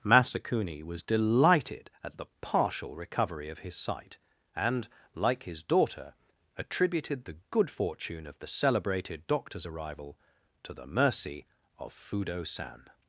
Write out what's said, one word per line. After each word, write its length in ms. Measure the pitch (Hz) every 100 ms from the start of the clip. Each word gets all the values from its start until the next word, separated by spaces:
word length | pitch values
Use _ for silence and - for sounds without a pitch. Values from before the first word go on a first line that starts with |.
Masakuni 800 | 104 123 120 113 - 117 95 76
was 200 | 80 85
delighted 840 | - 110 110 120 156 170 - - - _
at 140 | 80 -
the 80 | 80 _
partial 540 | - 196 107 - 67
recovery 540 | 73 87 - 110 80 76
of 100 | 80
his 160 | 92
sight, 420 | - - 67 - - _ _ _
and, 320 | - 107 127 110 - _
like 280 | 85 107 127
his 180 | - 82
daughter, 520 | - 175 160 - 69 _ _ _ _ -
attributed 680 | - - 180 170 - 135
the 120 | 123 78 _
good 180 | 233 170
fortune 580 | - 92 78 - 82 76
of 120 | -
the 80 | -
celebrated 800 | - 143 113 98 95 - 80 -
doctor's 400 | 147 - -
arrival 520 | 82 80 78 73 73 - _ _ _ _
to 100 | -
the 140 | 69 65
mercy 600 | 95 139 - - 73 - _ _ _
of 140 | 57
Fudo 540 | - - 104 92 87 85
San. 380 | - 67 58 - _